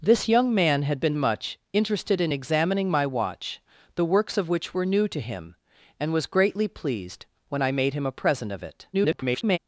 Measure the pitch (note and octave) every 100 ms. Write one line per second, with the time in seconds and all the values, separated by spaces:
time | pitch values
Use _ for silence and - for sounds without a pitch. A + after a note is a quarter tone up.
0 | E3 A#3 - A3+ B3+ G#3+ E3 C#3+ C#3+ C#3+
1 | D#3+ D3 C3 G#2+ - - _ G#3 G#3+ G#3
2 | - F#3 E3+ C#3+ B2+ D#3 E3+ G3 F#3+ D#3
3 | C#3+ B2+ G2 F2+ - - _ _ _ -
4 | E3+ F#3+ G#3+ - E3 E3+ - F#3 F#3 G3
5 | G#3 D#3 B2+ G2 E2 - _ _ _ _
6 | D3+ D#3+ D3+ F#3 G3 G3+ G#3+ - D3 A2
7 | F2+ - - _ _ C#3 C3+ C3+ C3+ C#3+
8 | C#3 - F3 C#3 G#2+ G2 E2+ - - F#3+
9 | G3+ D#3+ C3 B2 A3 F3+